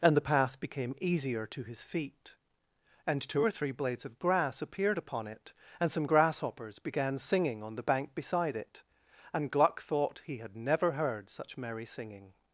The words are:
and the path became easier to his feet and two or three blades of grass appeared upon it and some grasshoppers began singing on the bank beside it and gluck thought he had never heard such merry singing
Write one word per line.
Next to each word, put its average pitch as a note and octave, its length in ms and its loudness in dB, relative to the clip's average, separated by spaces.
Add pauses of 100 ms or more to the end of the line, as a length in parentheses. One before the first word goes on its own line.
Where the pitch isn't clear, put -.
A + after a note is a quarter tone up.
and D#3+ 160 8
the D3 40 6
path C#3 400 2
became C3 420 -6
easier C3+ 460 0
to - 140 -10
his A2+ 200 -12
feet - 500 -8 (760)
and C#3+ 140 2
two F#3 240 2
or A3+ 60 4
three C#3+ 220 -2
blades B2+ 340 -4
of A#2 120 -12
grass F3 440 2
appeared G3 360 -2
upon A2+ 300 -6
it - 240 -12 (260)
and E3 140 0
some D3+ 140 0
grasshoppers D3+ 720 2
began C3+ 400 -2
singing C3+ 440 0
on A2 140 -8
the A#2 60 -6
bank C#3 320 0
beside D#3 420 -2
it - 260 -10 (520)
and D3+ 160 -2
gluck D3 320 4
thought - 420 -2
he C3+ 140 -8
had G#2+ 180 -12
never D3 360 2
heard B2+ 360 -2
such - 300 -12
merry A#2 260 -6
singing G2+ 480 -12 (220)